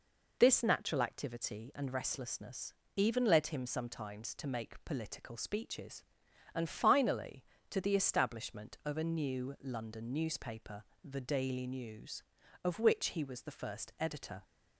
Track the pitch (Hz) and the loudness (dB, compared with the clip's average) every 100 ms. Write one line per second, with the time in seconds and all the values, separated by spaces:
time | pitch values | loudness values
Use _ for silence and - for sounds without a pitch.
0 | _ _ _ _ 254 254 220 151 - 143 | _ _ _ _ 8 8 4 2 2 0
1 | 120 - 127 117 - 107 117 - 139 131 | 0 -2 -6 -4 -6 -8 -8 -4 -2 -2
2 | - - 123 - 107 - - _ _ - | -4 -4 -6 -8 -8 -10 -12 _ _ 2
3 | 208 240 240 160 - 139 127 135 120 - | 2 4 6 6 4 -4 -2 -4 -6 -8
4 | 107 104 113 - 143 127 113 - - 135 | -8 -8 -10 -6 -4 -4 -4 -12 -4 -4
5 | 107 - - 120 - 214 - - 98 - | -4 -10 -10 -10 -4 -4 -4 -10 -10 -14
6 | _ _ _ - - - 165 - 220 277 | _ _ _ -20 -6 -2 -2 4 6 6
7 | 233 117 - - _ _ _ 196 202 196 | 4 0 -4 -12 _ _ _ -2 2 2
8 | - 170 127 113 - 107 107 - 147 147 | 2 2 0 -2 -8 -8 -10 -8 -4 -2
9 | 165 165 143 131 127 139 135 117 110 110 | 0 0 0 0 -4 -6 -6 -4 -6 -8
10 | 117 143 160 - 131 110 - 104 - _ | -4 0 0 -2 -6 -8 -8 -10 -12 _
11 | 135 135 127 139 131 127 127 131 117 110 | -8 -6 -2 0 0 -2 -2 -4 -6 -10
12 | 123 - _ _ - - 180 170 226 - | -10 -12 _ _ -20 -4 -2 6 6 6
13 | - 170 139 127 - - 117 101 - - | 0 -2 -2 -4 -10 -6 -6 -6 -10 -4
14 | 160 147 - 98 - _ _ | -4 -4 -8 -10 -12 _ _